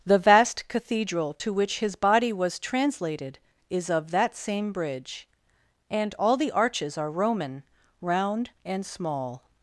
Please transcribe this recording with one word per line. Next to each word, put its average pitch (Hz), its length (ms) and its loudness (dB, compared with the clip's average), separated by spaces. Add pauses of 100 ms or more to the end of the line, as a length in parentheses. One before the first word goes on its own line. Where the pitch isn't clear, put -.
The 196 140 6
vast 208 480 6
cathedral 185 720 -2
to 214 140 -4
which 202 260 0
his 208 160 -2
body 226 360 4
was 180 280 -2
translated 165 800 -2 (300)
is 180 200 -2
of 160 220 0
that 208 240 2
same 208 360 -4
bridge, 147 560 -8 (640)
and 214 240 -2
all 226 220 2
the 277 140 -2
arches 196 460 -2
are 151 140 -4
Roman, 165 520 -2 (380)
round 196 500 -2 (140)
and 190 200 -4
small. 135 580 -6 (200)